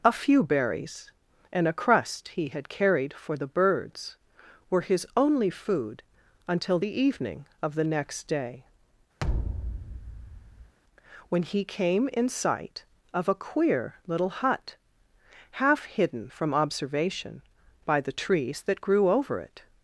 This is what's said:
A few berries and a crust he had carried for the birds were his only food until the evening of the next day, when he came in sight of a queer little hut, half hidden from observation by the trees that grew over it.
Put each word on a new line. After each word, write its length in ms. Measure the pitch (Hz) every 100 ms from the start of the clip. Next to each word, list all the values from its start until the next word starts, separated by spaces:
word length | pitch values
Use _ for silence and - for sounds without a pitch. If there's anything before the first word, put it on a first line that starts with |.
A 80 | 226
few 320 | 226 - 277
berries 680 | 170 143 120 82 - - - _ _ _ _
and 140 | 180 165
a 60 |
crust 560 | 160 - 220 - - -
he 180 | - 143
had 220 | 147 135
carried 440 | - 196 165 139
for 240 | - - 151
the 80 |
birds 720 | 139 - 190 151 104 - - - _ _ - - _
were 140 | 185
his 240 | - 180 -
only 360 | - 294 294 196
food 500 | - - 175 107 123 _ _ _ _ -
until 320 | 175 - 180
the 140 | 208
evening 560 | - 269 - 117 76 143 _
of 100 | 156
the 100 | 151
next 440 | 160 156 143 - -
day, 400 | 151 123 131 _ _ _ _ _ _ - - - - - - - - - - - - - - - _ _ _ - - -
when 140 | 175
he 200 | 165 202
came 460 | 196 - 175 190 269
in 180 | 233 247
sight 560 | - 175 120 - - _ _ _
of 160 | 175 180
a 120 | 196
queer 540 | - 302 330 139 110 - -
little 240 | 165 185
hut, 460 | - 262 - - - _ _ _ _ _ - -
half 340 | - 269 294 -
hidden 420 | - 170 120 110
from 300 | - 156 143
observation 880 | 151 - 135 147 175 - - 139 _ _ - _ -
by 160 | 147
the 100 | 135
trees 520 | - - 180 123 147
that 180 | - 196
grew 260 | - 202 190
over 320 | 226 269 98
it. 220 | - - - _